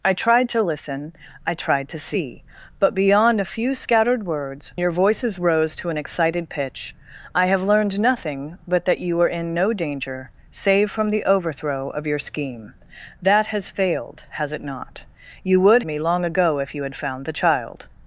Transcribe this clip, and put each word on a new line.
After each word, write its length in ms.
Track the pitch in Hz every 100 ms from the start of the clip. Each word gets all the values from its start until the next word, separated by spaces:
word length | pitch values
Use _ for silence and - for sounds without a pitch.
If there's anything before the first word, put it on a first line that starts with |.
"I 120 | 190
tried 340 | 190 233 240 254
to 140 | 233
listen, 500 | 190 151 - 139 151 - - -
I 80 | -
tried 360 | 160 - 139 135
to 100 | 156
see; 440 | - 190 139 - - - - -
but 160 | 196
beyond 440 | 175 196 202 226 220
a 120 | 190
few 240 | - 240
scattered 500 | 269 - 226 220 247
words 480 | 190 151 139 135 - -
your 120 | 175
voices 460 | 170 196 220 240 180
rose 380 | 175 160 160
to 140 | - 175
an 80 | 156
excited 500 | 147 - 165 170 165
pitch, 460 | - 135 - - - - - -
I 120 | 180 185
have 140 | 190
learned 380 | 190 214 208 196
nothing 580 | 226 247 160 135 147 170
but 200 | - 175
that 140 | 185 175
you 180 | 180 170
were 100 | 170
in 260 | 170 170
no 200 | 165 202
danger 580 | 214 151 143 135 131 131 - -
save 400 | - 196 196 208
from 200 | - 214
the 160 | 214
overthrow 640 | - 196 170 143 151 135 135
of 180 | - 151
your 120 | 147
scheme. 540 | - - 139 117 107 - - - - -
That 260 | 185 208 208
has 240 | 208 -
failed, 520 | - 190 147 120 - -
has 240 | - 147
it 100 | 143
not? 420 | 139 131 - - - - - -
You 180 | 185 185
would 200 | 190 240
me 140 | 160 151
long 260 | 160 175
ago 320 | 175 165 175 147
if 160 | 139
you 80 | 147
had 140 | 139
found 320 | 139 139 131 139
the 100 | 156
child." 520 | 175 139 117 - - -